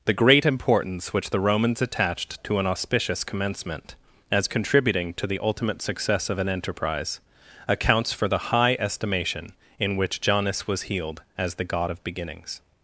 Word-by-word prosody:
The 110 - +4
great 135 +8 +8
importance 95 -9 +1
which - - -1
the - - 0
Romans 105 +4 +2
attached 125 -2 -1
to 105 - 0
an 95 - +1
auspicious 95 0 0
commencement, 100 0 -6 0.4
as 100 -1 +3
contributing 110 -7 +2
to 95 - -4
the 100 -1 -2
ultimate 110 +1 -2
success - - -1
of 100 - -3
an 95 0 0
enterprise, 95 -2 -3 0.5
accounts - - +3
for - - 0
the - - -1
high 120 +1 +4
estimation 100 -3 -2 0.3
in 100 -1 0
which 95 -1 -1
Janus 100 -1 +1
was 100 -3 -2
healed 80 -5 -5 0.2
as 90 -2 -3
the 90 - -4
god 85 0 -2
of 85 +1 -8
beginnings. 85 -2 -8
100 Hz, 165 wpm, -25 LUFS, 90-110 Hz, 0.5 s, great